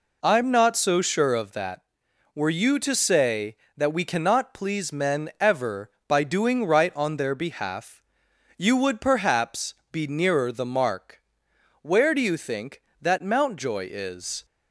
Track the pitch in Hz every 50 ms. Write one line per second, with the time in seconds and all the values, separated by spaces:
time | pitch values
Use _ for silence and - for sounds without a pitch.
0 | _ _ _ _ - 160 208 233 247 262 247 233 226 233 226 - - 202 175 180
1 | 175 - - 165 147 135 123 113 107 101 - 107 98 92 92 _ _ _ _ _
2 | _ _ _ _ _ _ _ 147 151 156 165 165 208 262 285 277 - 277 262 -
3 | - - 190 156 131 120 113 107 104 107 113 _ _ _ _ - 147 147 156 175
4 | 175 - - 170 156 185 220 262 254 _ _ - 196 196 202 202 180 - 151 143
5 | 143 139 143 147 151 - - _ 190 214 196 135 123 117 101 98 104 _ _ _
6 | _ _ 147 143 147 139 170 196 220 240 254 254 226 170 156 151 165 180 - 143
7 | 147 151 156 143 - 135 139 131 165 170 - - 104 95 92 104 - - - _
8 | _ _ _ _ _ _ _ _ _ _ _ - 170 214 254 254 262 277 254 214
9 | - 262 269 220 185 175 127 117 117 - - - - - - _ _ _ - 160
10 | 156 139 143 151 175 185 180 143 123 120 123 120 127 123 127 131 131 117 95 92
11 | _ - - _ _ _ _ _ _ _ _ _ _ _ _ _ _ 147 175 214
12 | 269 311 311 285 254 202 165 151 - - 117 104 107 - - _ _ _ _ _
13 | 143 165 185 - 170 196 220 262 294 269 202 135 127 131 107 98 95 90 - 101
14 | 98 92 90 90 87 - - - - _ _ _ _ _